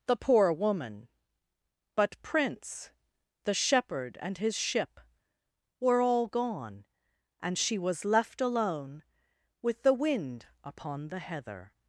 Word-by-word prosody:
The 245 - +5
poor 220 -7 +5
woman 155 - -2 0.9
but 205 -1 +3
Prince, 310 -2 -2 0.5
the 205 - +1
shepherd 195 - +1
and 185 0 -5
his 220 +1 -1
ship, - - -1 0.8
were 245 -1 +5
all 240 -1 +3
gone, 170 - -4 0.6
and 180 +1 -3
she 225 -3 +2
was 180 0 -3
left 220 +4 +2
alone 170 - -2 0.6
with 235 -1 -2
the 270 - +7
wind 245 - -2 0.2
upon 145 +1 -9
the 185 - -7
heather. 105 - -10
200 Hz, 120 wpm, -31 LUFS, 145-240 Hz, 0.9 s, the